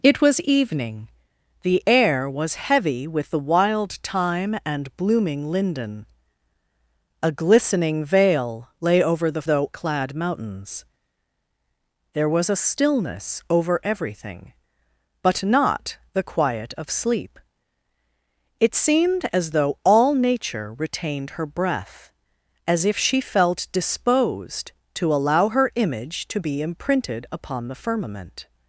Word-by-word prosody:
It 275 +2 +7
was 290 -2 +5
evening, 145 - 0 0.5
the 180 0 +1
air 205 - +5
was 145 +2 -4
heavy 150 - +1
with 155 -2 -4
the 160 - -1
wild 195 +7 +1
thyme 185 +2 -1
and 145 -3 -6
blooming 175 -8 0
linden, 130 - -3 1.2
a 160 0 +2
glistening 165 - +3
veil 140 -10 +2
lay 175 +1 +4
over 165 0 +1
the 155 -1 -6
though 145 -2 +1
clad 145 -4 -4
mountains, 110 - -6 1.3
there 150 0 +1
was 170 +4 +1
a 200 - +2
stillness 255 - -1
over 170 +1 +2
everything, 110 - -6 0.7
but 185 +1 +2
not 255 +8 +1 0.2
the 190 -1 0
quiet 120 -10 -2
of 160 - -10
sleep. 235 0 -2 1.2
It 230 -1 +3
seemed 345 +4 +3
as 175 -4 -1
though 145 -2 +1
all 235 +8 +6
nature 230 - -1
retained 145 0 -6
her 160 - -3
breath, 175 +4 -5 0.6
as 170 +1 +2
if 210 +1 +1
she 265 0 +3
felt 180 -8 +1
disposed 245 +7 -1 0.2
to 160 -4 0
allow 150 +8 +3
her 265 +2 +3
image 160 - -3
to 210 - -4
be 150 -5 -4
imprinted 165 - -2
upon 130 -7 -8
the 130 - -9
firmament. 135 - -7
170 Hz, 125 wpm, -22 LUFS, 145-210 Hz, 1.3 s, It